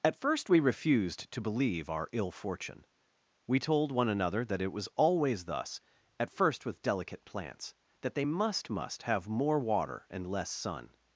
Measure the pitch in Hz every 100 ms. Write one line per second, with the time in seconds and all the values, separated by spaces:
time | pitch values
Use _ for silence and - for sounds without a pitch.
0 | - - 277 311 - 170 139 113 160 131
1 | 92 - - - 107 110 135 85 78 80
2 | 80 113 92 - 101 90 - - - _
3 | _ _ _ _ - 131 160 151 147 123
4 | 120 101 90 101 117 95 95 87 98 -
5 | 156 180 147 104 85 71 - - _ _
6 | _ _ 117 - 180 127 123 - 127 98
7 | 85 - - 104 78 - - _ _ _
8 | 131 - 143 170 220 190 - 98 65 -
9 | - 104 95 110 147 151 113 104 73 60
10 | - 95 90 98 85 - 101 73 58 _
11 | _